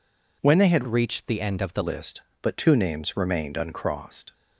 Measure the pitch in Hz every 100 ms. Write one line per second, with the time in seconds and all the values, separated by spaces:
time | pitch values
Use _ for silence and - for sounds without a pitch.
0 | _ _ _ _ 143 165 196 165 120 117
1 | 120 - - 110 104 95 95 - 85 73
2 | - - _ _ - - - 135 92 78
3 | 78 - 90 87 73 71 82 80 - 73
4 | - - - _ _